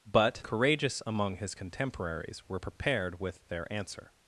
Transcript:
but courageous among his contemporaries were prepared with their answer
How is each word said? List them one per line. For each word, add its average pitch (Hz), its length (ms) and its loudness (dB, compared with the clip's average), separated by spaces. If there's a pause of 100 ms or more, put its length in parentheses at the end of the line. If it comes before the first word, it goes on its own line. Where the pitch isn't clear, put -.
but 110 360 6
courageous 139 680 2
among 101 300 0
his 98 180 -6
contemporaries - 920 -4
were 95 120 -4
prepared 92 640 -2
with 92 280 -4
their 85 240 -6
answer 98 400 -6 (140)